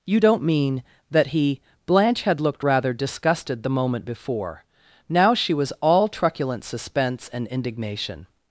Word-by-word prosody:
"You 210 +4 +2
don't 220 -1 +5
mean 140 -5 +1 0.3
that 160 -1 +4
he" 145 -4 0 0.3
Blanche 205 +7 +4
had 185 -7 +1
looked 150 -2 -2
rather 135 -2 +2
disgusted 135 -1 -2
the 130 0 -1
moment 125 -2 -2
before; 120 -3 -7 0.4
now 185 +7 +6
she 195 -7 +1
was 140 -2 -2
all 175 +7 +5
truculent 155 - -2
suspense 125 +1 -4
and 120 -2 -5
indignation. 115 -4 -6
140 Hz, 150 wpm, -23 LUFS, 125-170 Hz, 0.4 s, now